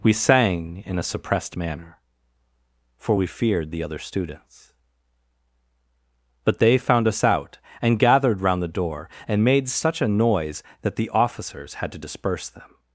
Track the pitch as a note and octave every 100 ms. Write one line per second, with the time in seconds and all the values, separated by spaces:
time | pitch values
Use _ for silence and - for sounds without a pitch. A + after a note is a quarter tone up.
0 | G#2+ G#2+ - C3 A2 E2+ E2 F2 F#2 F2+
1 | - E2+ - F#2+ - F2+ E2+ D#2+ E2 -
2 | _ _ _ _ _ _ _ _ _ _
3 | - G#2 F#2 - A2+ F#2 D#2 E2 D#2 D#2
4 | - G2 E2 D2+ _ - _ _ _ _
5 | _ _ _ _ _ _ _ _ _ _
6 | _ _ _ _ - G#2 A2+ B2+ - A#2+
7 | A2 - A#2 E2+ C#2+ - - - A#2 A2
8 | A#2+ C3+ C3 G2 F#2+ F2+ E2+ F2+ E2+ D2+
9 | D#2 - - G#2 A#2 C#3 C3 - D#3+ -
10 | A#2 G#2 A#2 G2 D#2 D#2 - - C3 -
11 | A2+ A2 A#2 - - D2 C#2+ - D#2+ -
12 | - - G2 F2+ - - - _ _